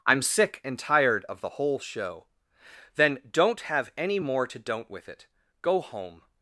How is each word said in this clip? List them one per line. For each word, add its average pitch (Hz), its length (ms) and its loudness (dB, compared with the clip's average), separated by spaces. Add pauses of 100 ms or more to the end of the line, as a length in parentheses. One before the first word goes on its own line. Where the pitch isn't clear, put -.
I'm 131 160 4
sick - 420 2
and 131 160 -6
tired 131 460 2
of 101 160 -12
the 131 80 -6
whole 143 300 -2
show." 90 480 -8 (680)
"Then 147 340 2
don't 202 320 2
have 143 360 -2
any 190 220 -2
more 131 300 -2
to 123 120 -14
don't 113 320 -6
with 95 180 -12
it. - 180 -18 (360)
Go 180 180 2
home." 90 420 -12 (200)